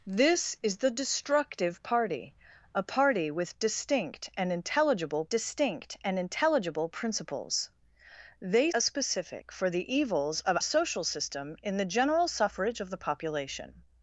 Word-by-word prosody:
This 280 - +4
is 210 -4 0
the 265 +5 +3
destructive 265 -7 0
party; 235 -2 -1 0.4
a 195 - +1
party 255 - +3
with 175 +3 -5
distinct 220 +3 -1
and 185 -2 -1
intelligible 175 - +1
distinct 230 +4 -2
and 195 -2 -1
intelligible 180 - +1
principles. 220 +4 -3 0.7
They 230 - +3
a 235 - +3
specific 240 -9 0
for 185 - -1
the 180 +7 -3
evils 160 - +1
of 185 -2 +2
social 315 - +1
system 150 0 -3
in 200 -1 -3
the 195 -3 -1
general 305 - +4
suffrage 215 - 0
of 195 -2 -7
the 190 - -9
population. 150 - -5
200 Hz, 135 wpm, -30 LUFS, 175-265 Hz, 0.7 s, This